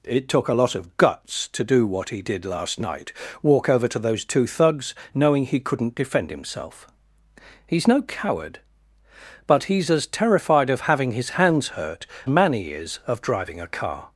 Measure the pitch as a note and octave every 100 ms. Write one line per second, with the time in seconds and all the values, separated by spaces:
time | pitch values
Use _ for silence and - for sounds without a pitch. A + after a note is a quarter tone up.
0 | - B2 B2+ C#3+ - A#2+ B2 G2 F2+ -
1 | D3 E2 - - - - A#2 C3 G#2+ F#2+
2 | F#2 G#2+ F#2+ G2 F#2 F2 E2+ - A2 C#2+
3 | - - - - D3+ C#3 - B2+ A#2+ A#2+
4 | A2+ G#2+ - C#3 A#2+ - D#3+ D3+ - -
5 | - C#3 D3 C#3+ C3 C#3 - A#2+ A#2 -
6 | C3+ C3+ E2 D2 - - C#2+ - - _
7 | _ _ _ _ - - _ E3+ A3+ C4+
8 | - - - F2 D#2 - _ _ _ _
9 | _ - - - - C#3+ - G3 E3 D#3+
10 | - - A3+ F#3 - D3+ C3+ B2+ - D3
11 | B2+ A2 A#2+ - F3+ D#3 - - D#2 D#2+
12 | - - - D#3+ F#3+ A#2 E2 D2 E2 -
13 | - A#2+ - G#2 F2+ E2 E2+ - F#2+ C#2+
14 | -